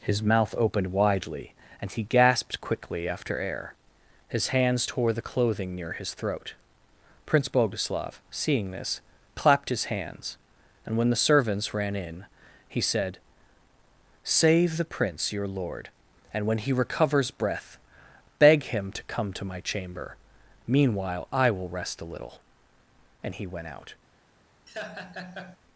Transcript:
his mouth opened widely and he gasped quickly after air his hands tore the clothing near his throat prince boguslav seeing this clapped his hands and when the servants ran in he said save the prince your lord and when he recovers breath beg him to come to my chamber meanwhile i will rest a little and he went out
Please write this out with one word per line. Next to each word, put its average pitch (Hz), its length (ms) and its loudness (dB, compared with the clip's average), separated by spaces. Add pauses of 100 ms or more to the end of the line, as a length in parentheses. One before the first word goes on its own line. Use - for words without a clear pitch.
his 104 220 0
mouth 110 340 4
opened 104 300 2
widely 92 640 0 (260)
and 98 120 -8
he 113 120 -4
gasped 123 580 4
quickly 87 460 -4
after 87 320 -4
air 80 360 -6 (540)
his - 180 -2
hands 127 400 2
tore 120 260 0
the 110 100 -2
clothing 101 540 -2
near 85 160 -6
his - 220 -10
throat - 400 -6 (720)
prince - 240 2
boguslav 98 720 0 (100)
seeing 110 400 -2
this 92 300 -8 (340)
clapped - 340 4
his 123 160 -2
hands - 520 -8 (480)
and 113 120 -2
when 117 120 4
the 120 80 2
servants 113 560 2
ran 101 240 -2
in 90 300 -8 (420)
he - 100 -4
said 98 400 -2 (1040)
save 165 540 4
the 165 80 -2
prince - 480 -4
your 101 160 -2
lord 87 400 -6 (440)
and 104 140 -2
when 113 120 2
he 113 120 -2
recovers 135 580 2
breath - 460 -4 (640)
beg 151 260 8
him 98 280 -4
to - 100 -10
come 101 300 -4
to - 100 -10
my 92 160 -8
chamber 90 560 -8 (500)
meanwhile 101 680 2
i 131 180 4
will 92 160 -4
rest 90 320 -6
a 85 120 -8
little - 300 -12 (800)
and - 140 -8
he 101 120 -8
went 85 200 -10
out 64 280 -14 (1800)